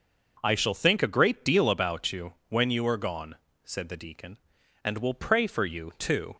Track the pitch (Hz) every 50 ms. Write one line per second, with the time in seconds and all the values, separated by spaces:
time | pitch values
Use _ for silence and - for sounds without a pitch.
0 | _ _ _ _ _ _ _ - - 107 110 101 - 113 95 - - 170 208 208
1 | - 107 - 123 156 233 247 - - 131 156 202 160 113 98 87 95 87 85 82
2 | - - - 90 85 85 - _ _ _ 110 113 123 123 120 117 117 117 117 104
3 | 98 95 87 82 - 80 80 _ _ _ _ _ _ - - 98 90 85 90 80
4 | 87 82 80 - - 87 101 _ _ _ _ _ _ _ _ _ _ 107 107 107
5 | 117 127 123 - - - 220 233 233 196 - - 104 85 82 85 80 82 - _
6 | - - 156 104 82 85 -